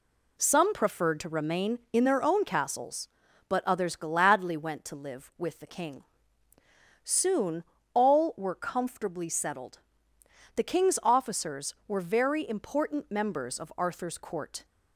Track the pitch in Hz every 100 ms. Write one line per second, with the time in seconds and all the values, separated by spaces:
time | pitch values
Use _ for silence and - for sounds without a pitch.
0 | _ _ _ _ - 285 392 - 208 -
1 | 165 156 165 156 151 170 202 240 _ 233
2 | 262 269 302 403 381 170 135 - 120 -
3 | - _ _ _ _ 185 - 180 180 -
4 | 160 165 185 208 180 160 160 147 - 147
5 | 143 131 - - 170 - 147 - 165 135
6 | _ _ _ _ _ _ _ _ _ _
7 | - - 359 359 185 165 - _ _ 247
8 | 262 294 320 - 190 165 - 254 247 -
9 | 208 175 170 - 160 135 123 - _ _
10 | _ _ _ _ - - 220 339 381 -
11 | 226 254 254 196 165 139 147 - - 196
12 | 170 226 262 302 294 208 - 285 311 294
13 | - 208 214 156 123 - 160 - 175 -
14 | 175 - - 160 123 - _ _ _